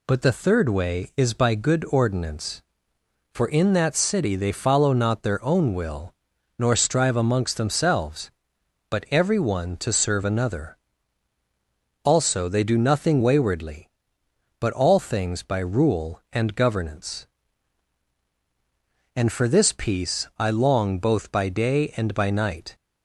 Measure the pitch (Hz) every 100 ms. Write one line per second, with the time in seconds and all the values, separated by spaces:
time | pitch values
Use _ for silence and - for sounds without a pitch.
0 | - 131 135 - 185 233 147 98 87 87
1 | 95 - 120 110 120 107 135 165 - 135
2 | 117 95 82 76 - - _ _ _ _
3 | _ _ _ - 120 151 196 185 160 -
4 | - 202 120 95 98 - 131 139 147 127
5 | 117 110 107 101 127 185 139 90 82 76
6 | 90 _ _ _ _ - 120 113 - 127
7 | 131 120 113 127 117 - 107 - 165 135
8 | 80 76 - _ _ _ _ _ _ 107
9 | - 143 185 214 131 92 87 87 - 107
10 | - 104 101 107 123 82 82 - _ _
11 | _ _ _ _ _ _ _ _ _ _
12 | 143 160 - - 90 104 104 117 120 147
13 | 170 147 117 147 113 85 80 78 - _
14 | _ _ _ _ _ _ 117 - 135 190
15 | - 104 90 90 - 95 90 107 151 87
16 | 78 85 _ 120 110 104 127 104 80 73
17 | - - - _ _ _ _ _ _ _
18 | _ _ _ _ _ _ _ _ _ _
19 | _ - 117 - 120 170 214 - - 92
20 | 87 - - - 110 110 135 127 101 95
21 | 110 107 - 104 95 95 120 143 151 -
22 | 110 104 101 101 107 82 - - _ _